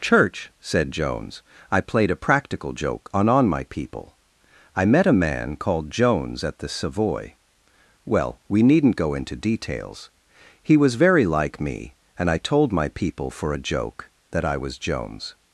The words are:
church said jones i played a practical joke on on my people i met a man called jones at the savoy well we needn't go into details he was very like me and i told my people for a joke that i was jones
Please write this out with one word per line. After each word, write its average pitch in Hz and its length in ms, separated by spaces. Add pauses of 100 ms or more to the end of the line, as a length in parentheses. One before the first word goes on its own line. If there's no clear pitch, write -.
church - 580
said 76 320
jones 62 520 (280)
i 98 80
played 104 320
a 87 40
practical - 580
joke 62 400
on 101 160
on 131 180
my 71 180
people - 520 (580)
i 95 100
met 156 220
a 170 60
man 73 420
called 80 360
jones 78 520
at 73 160
the - 80
savoy 73 680 (720)
well 73 440
we 104 140
needn't 139 320
go 78 180
into 67 220
details 62 760 (520)
he 156 140
was 143 200
very 160 300
like 76 360
me 62 320 (240)
and 87 120
i 82 80
told 147 340
my 78 180
people 73 400
for 73 240
a 73 60
joke 64 520 (220)
that 82 120
i 71 140
was 65 200
jones 55 580 (180)